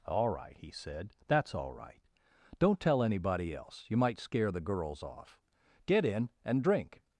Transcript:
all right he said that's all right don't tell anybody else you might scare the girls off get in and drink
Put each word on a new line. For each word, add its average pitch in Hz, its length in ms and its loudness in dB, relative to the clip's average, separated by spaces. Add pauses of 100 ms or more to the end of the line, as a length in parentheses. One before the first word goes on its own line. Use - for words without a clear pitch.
all 110 240 0
right - 280 -8
he - 140 -14
said 85 420 -10 (140)
that's 147 260 2
all 67 180 -6
right - 300 -16 (560)
don't 196 220 4
tell 139 220 4
anybody 90 520 2
else - 340 -12
you 107 100 0
might 123 220 2
scare 110 320 0
the 87 80 -4
girls 82 440 -4
off - 380 -14 (460)
get 190 180 4
in 113 240 0 (160)
and 127 180 0
drink 156 420 0 (180)